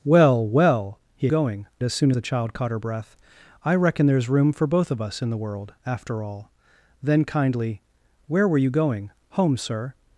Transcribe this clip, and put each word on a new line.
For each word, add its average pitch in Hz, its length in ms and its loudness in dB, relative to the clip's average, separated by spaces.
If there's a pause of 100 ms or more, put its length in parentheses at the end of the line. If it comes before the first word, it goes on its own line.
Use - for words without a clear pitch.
"Well, 139 440 6
well!" 117 520 0 (160)
he - 120 -2
going 117 400 -2 (160)
as 123 100 -2
soon 139 220 2
the 120 60 -2
child 117 320 -4
caught 120 180 -6
her 113 80 -6
breath. 110 400 -8 (480)
"I 165 100 0
reckon 170 320 2
there's 131 220 2
room 143 240 4
for 156 140 0
both 170 240 0
of 117 100 -4
us 107 200 -8
in 120 100 -4
the 113 60 -4
world, 101 380 -10 (100)
after 117 380 -8
all." 104 280 -12 (520)
Then, 151 220 2
kindly: 120 560 -2 (460)
"Where 190 200 0
were 156 120 2
you 131 120 2
going?" 127 400 -2 (200)
"Home, 160 260 2
sir." 117 380 -8 (220)